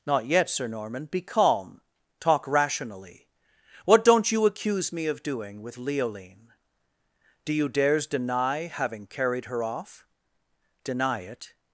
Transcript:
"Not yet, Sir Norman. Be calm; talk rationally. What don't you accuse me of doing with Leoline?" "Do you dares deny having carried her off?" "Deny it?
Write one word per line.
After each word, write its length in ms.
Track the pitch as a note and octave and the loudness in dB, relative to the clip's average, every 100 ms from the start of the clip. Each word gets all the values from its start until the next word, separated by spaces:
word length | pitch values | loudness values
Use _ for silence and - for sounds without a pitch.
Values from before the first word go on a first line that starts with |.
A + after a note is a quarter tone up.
| - | 2
"Not 180 | C#3 | 0
yet, 240 | A#2 F3 E3+ | 2 0 2
Sir 180 | - A#2+ | -4 -4
Norman. 380 | A2 A2 B2 | -6 -8 -10
Be 160 | D3+ F#3 | -6 -6
calm; 600 | - A3 F3+ A2 F#2 F#2 _ _ _ _ | -2 2 4 2 -4 -20 _ _ _ _
talk 280 | E3 D3 - | 0 0 2
rationally. 800 | D3 D3 - B2 G2 F#2+ - _ _ _ _ _ - | 0 2 -2 -8 -12 -16 -20 _ _ _ _ _ -8
What 200 | - G#3+ | 6 8
don't 280 | A#3+ A#3 G#3+ | 8 6 4
you 140 | A3 G#3+ | 2 2
accuse 460 | G#3 G#3+ G3 - | 2 -2 -2 -2
me 140 | E3+ D#3+ | -4 -4
of 140 | C#3 | -4
doing 400 | D#3 B2+ G2+ G#2 | -4 -6 -8 -10
with 160 | A2+ B2 | -14 -8
Leoline?" 760 | B2+ C#3+ A#2+ G2+ F#2 G2 A#2 _ _ _ _ _ _ _ _ _ | -4 -2 -2 -4 -16 -20 -20 _ _ _ _ _ _ _ _ _
"Do 80 | - | -4
you 140 | D3+ C#3+ | -2 0
dares 380 | C#3 C#3 D3+ C#3+ | 2 2 2 0
deny 600 | C3+ B2 B2 B2+ D3 E3+ | -4 -2 -2 -2 -4 -8
having 380 | - B2+ G#2+ G2+ | -4 -4 -4 -12
carried 400 | - B2+ B2 A#2+ | -4 -2 -2 -4
her 160 | A#2+ | -4
off?" 440 | A2+ B2+ G3 - _ _ _ _ _ _ _ _ | -4 -6 -10 -20 _ _ _ _ _ _ _ _
"Deny 360 | - B2+ C3 A2+ | -6 -2 -2 -2
it? 340 | F#2 A#2+ - _ _ | -8 -14 -18 _ _